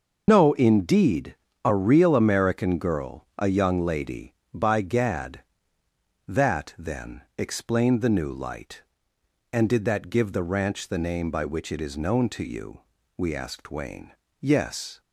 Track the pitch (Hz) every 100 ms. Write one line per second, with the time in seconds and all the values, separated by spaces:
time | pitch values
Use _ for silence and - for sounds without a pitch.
0 | _ _ - 208 147 147 117 107 85 196
1 | 165 78 64 - _ _ 127 101 95 147
2 | 180 135 110 98 95 - 95 87 92 76
3 | 65 64 _ - 101 95 92 90 85 78
4 | 67 58 53 _ _ - 110 110 92 120
5 | 123 80 65 - _ _ _ _ _ _
6 | _ _ - 101 135 80 - - 82 69
7 | 58 60 _ - 101 - - 117 120 123
8 | 120 101 73 65 64 57 - - _ _
9 | _ _ _ _ _ 120 113 120 104 104
10 | 87 113 110 98 87 98 98 98 - 92
11 | 85 87 85 78 73 80 - 76 76 69
12 | 82 123 120 - 82 57 52 55 _ _
13 | _ - 87 71 64 - - 71 67 50
14 | 50 _ _ _ 139 143 65 - - -
15 | _